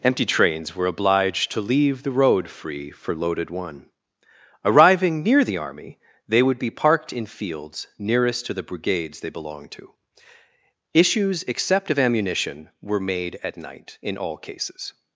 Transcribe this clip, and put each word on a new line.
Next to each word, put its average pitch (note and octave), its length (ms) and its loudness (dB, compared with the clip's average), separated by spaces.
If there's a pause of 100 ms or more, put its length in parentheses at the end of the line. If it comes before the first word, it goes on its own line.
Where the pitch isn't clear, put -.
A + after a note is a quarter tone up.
Empty B2+ 220 2
trains E2 500 0
were F2+ 120 0
obliged F#2+ 640 2
to A2+ 100 -4
leave C3 400 0
the C#3 100 -4
road B2 380 2
free D2 400 -10
for E2+ 260 -6
loaded E2 340 -2
one. E2 380 -8 (800)
Arriving E3 560 6
near B3 220 4
the G#2 140 -2
army D2 420 -10 (280)
they A#2 140 4
would C3 160 4
be A#2+ 140 -2
parked D#3 400 2
in A#2 140 -6
fields D#2 640 -8 (120)
nearest A#2+ 460 0
to - 80 -6
the F#2 100 -4
brigades E2+ 560 -4
they E2+ 100 -8
belonged D2+ 420 -10
to. - 220 -18 (1000)
Issues, F#3+ 500 2
except F#3 460 -2
of C#3+ 100 0
ammunition, F#2+ 680 -2 (120)
were G2+ 180 -2
made F#2 440 -4
at F2+ 140 -6
night C#2+ 440 -16
in G2 160 -6
all D#2+ 200 -6
cases. - 560 -12 (220)